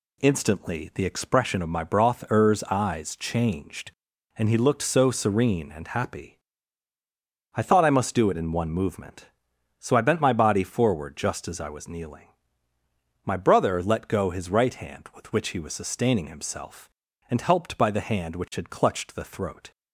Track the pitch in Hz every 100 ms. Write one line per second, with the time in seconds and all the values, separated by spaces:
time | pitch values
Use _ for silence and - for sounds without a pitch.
0 | _ _ 139 139 - 95 - 82 82 -
1 | 92 - - 131 123 98 82 85 85 104
2 | 117 120 - 107 107 104 - 98 104 82
3 | 78 - - 117 120 78 71 - - _
4 | _ _ _ - 107 113 127 143 - 131
5 | 131 123 110 101 123 90 71 78 - -
6 | - - - _ _ _ _ _ _ _
7 | _ _ _ _ _ - - 190 156 135
8 | - - 107 82 82 85 82 85 95 -
9 | 73 - - _ _ _ _ _ - 123
10 | 117 165 139 113 110 101 92 - 113 82
11 | 71 - 101 - - 82 76 73 - 85
12 | 80 71 _ _ _ _ _ _ _ _
13 | _ _ - 95 95 226 127 90 92 110
14 | - 110 95 92 87 104 123 - 80 71
15 | - - - 107 - 92 73 - - -
16 | 120 117 78 82 - - 71 - - _
17 | _ _ _ 120 - 180 - - 113 101
18 | - 104 82 85 90 - 85 - 117 -
19 | - - 85 - 90 - - _ _